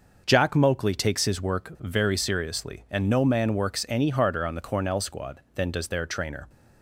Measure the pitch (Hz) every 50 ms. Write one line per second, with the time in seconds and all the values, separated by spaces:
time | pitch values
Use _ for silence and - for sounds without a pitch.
0 | _ - _ - _ - 135 123 139 156 - 151 143 139 135 - - 104 92 -
1 | - 110 98 - - 107 98 90 92 95 92 90 - - - - - 92 87 107
2 | 107 101 98 95 - - 98 90 82 80 - - - - - - - _ - 101
3 | 98 98 117 127 135 135 120 117 113 110 107 101 98 98 - - - - 113 117
4 | 143 156 131 135 123 98 82 82 85 82 82 82 - - 107 98 95 92 92 101
5 | 98 - - 73 69 65 69 - _ _ _ - 92 90 85 87 80 - 90 87
6 | 85 80 - - 87 78 73 67 - - - _ _ _ _ _